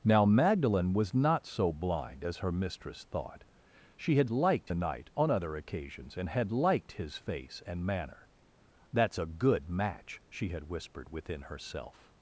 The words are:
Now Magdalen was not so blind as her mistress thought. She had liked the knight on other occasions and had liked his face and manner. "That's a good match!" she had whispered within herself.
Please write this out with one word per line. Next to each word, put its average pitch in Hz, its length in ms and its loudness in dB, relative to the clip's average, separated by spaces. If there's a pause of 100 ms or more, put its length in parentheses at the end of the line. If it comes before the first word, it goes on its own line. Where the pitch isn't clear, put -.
Now 107 220 8
Magdalen 110 680 6
was 104 200 2
not 147 320 2
so 90 260 0
blind 76 520 -4
as 85 140 -4
her 92 140 -2
mistress 87 540 -6
thought. - 380 -8 (520)
She - 200 0
had 135 160 4
liked 135 420 0
the 90 80 -2
knight 80 400 -4
on 160 160 2
other 85 240 0
occasions - 640 -10
and 92 120 -4
had 113 220 -2
liked 160 420 0
his 80 240 -8
face 69 480 -8
and 87 220 -4
manner. 92 400 -6 (680)
"That's 113 240 2
a 85 100 -2
good 82 420 2
match!" 92 600 -4
she 104 200 -6
had 78 160 -6
whispered 78 440 -10
within 78 340 -8
herself. - 680 -12 (100)